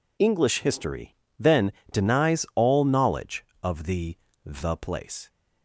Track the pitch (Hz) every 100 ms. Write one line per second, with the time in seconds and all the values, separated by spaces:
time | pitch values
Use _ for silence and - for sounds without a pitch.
0 | _ _ 214 196 131 - 147 - - 67
1 | 58 _ _ - 113 151 98 - - -
2 | 98 131 156 165 - - 120 139 143 135
3 | 127 71 - - _ _ 90 80 80 90
4 | 82 82 _ _ - 73 82 82 - 85
5 | - - - _ _ _